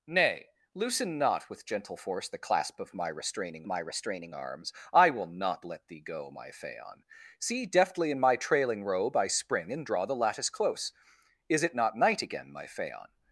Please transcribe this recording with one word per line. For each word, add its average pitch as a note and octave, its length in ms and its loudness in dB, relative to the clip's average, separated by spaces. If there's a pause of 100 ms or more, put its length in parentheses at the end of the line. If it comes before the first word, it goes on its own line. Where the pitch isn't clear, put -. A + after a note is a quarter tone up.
Nay, D#3 400 2 (260)
loosen G3 460 -2
not A2+ 280 2
with - 200 -14
gentle G2+ 280 -4
force F#2 320 -6
The - 120 -10
clasp - 400 0
of - 160 -10
my F2 140 -4
restraining D#2+ 580 -6
my F2+ 140 -2
restraining E2+ 540 -8
arms; C#2+ 400 -10 (180)
I F3 160 10
will A2+ 180 0
not F2+ 380 -2
let E2+ 240 -12
thee D#2+ 140 -16
go, D#2 280 -8
my C2 200 -14
Phaon! A1+ 540 -14 (360)
See, B3 240 -4
deftly F3+ 460 4
in C3+ 100 0
my B2+ 160 8
trailing A#2+ 480 2
robe G2 320 2
I G2 120 4
spring F#2 440 -2
and D3 140 -6
draw F#2+ 180 2
the B2 120 -2
lattice A#2 340 0
close; - 420 -2 (560)
Is D#3+ 160 2
it E3+ 100 -2
not A2+ 220 2
night E3+ 240 4
again, C#2 320 -8
my C#2+ 140 -12
Phaon? A1+ 420 -8 (240)